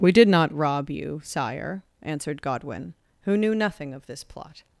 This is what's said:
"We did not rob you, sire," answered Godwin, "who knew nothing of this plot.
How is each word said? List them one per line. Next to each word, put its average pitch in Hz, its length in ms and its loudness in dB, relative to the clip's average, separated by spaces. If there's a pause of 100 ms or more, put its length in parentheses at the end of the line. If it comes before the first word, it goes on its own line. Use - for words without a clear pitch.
"We 185 100 6
did 220 160 10
not 170 240 4
rob 143 380 -2
you, 151 340 -8
sire," 147 600 -6 (180)
answered 151 400 -8
Godwin, 135 540 -8 (300)
"who 196 120 0
knew 214 160 0
nothing 196 400 -4
of 135 140 -18
this - 160 -16
plot. - 400 -20 (160)